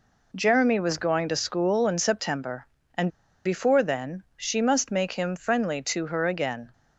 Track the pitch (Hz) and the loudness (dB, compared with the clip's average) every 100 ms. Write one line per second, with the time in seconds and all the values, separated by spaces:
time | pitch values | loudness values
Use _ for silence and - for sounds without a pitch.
0 | _ _ _ 190 214 247 247 220 175 160 | _ _ _ -2 2 4 4 2 0 0
1 | 170 160 165 160 - 175 180 208 233 175 | 0 0 0 -2 -2 0 2 2 2 0
2 | - 214 - 139 127 123 - _ _ - | 0 0 -2 -4 -4 -10 -14 _ _ -4
3 | 175 _ _ _ 185 180 247 277 190 127 | -4 _ _ _ -4 0 4 4 4 -2
4 | 131 180 - - - 220 233 269 - 190 | -4 -10 -14 -10 -4 0 2 2 0 -2
5 | 185 - 180 180 - 240 196 147 139 170 | -2 -2 -4 -4 0 0 0 -4 -4 -4
6 | 160 165 170 180 135 120 117 _ _ | -4 -2 -2 0 -4 -4 -10 _ _